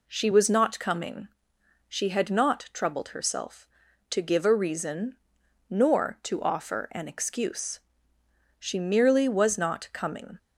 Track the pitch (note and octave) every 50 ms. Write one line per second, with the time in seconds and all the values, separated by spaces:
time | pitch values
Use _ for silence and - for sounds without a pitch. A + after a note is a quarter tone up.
0 | _ _ - - - G#3+ G3 G#3 G3+ G#3+ G#3 A3 A3+ G#3+ - - - G3 F3 E3+
1 | E3+ - - - G3+ - _ _ _ _ _ _ _ _ _ _ _ _ - -
2 | G#3 G3 F3+ G3+ G3 - F#3+ G#3+ C4 D4 - - - - - - - E3 D3 C#3+
3 | - - - - - - - - - - - - _ _ _ _ _ _ _ _
4 | _ _ - F#3+ F3 E3 E3+ E3+ E3 G#3 A3+ G#3+ G3 E3 D#3 D#3+ E3 D#3 D3+ E3
5 | G#3 B3+ C4 _ _ _ _ _ _ _ _ _ _ _ F#3+ G3 B3 D4+ D4 -
6 | - - - _ - - G#3 - - - - D#3 - - - A2 - - - E3
7 | D#3+ D3+ - - - - - A#3+ A#3 - - - - - - - _ _ _ _
8 | _ _ _ _ _ _ _ _ _ _ _ _ - - - F#3 F3+ F3+ G3+ A3
9 | B3 C4 C4 C4+ C4+ C4+ G#3+ F#3+ G#3 A3 G#3 - E3+ E3 E3 - - - - -
10 | - D#3 D3+ - - - - F3 _ _ _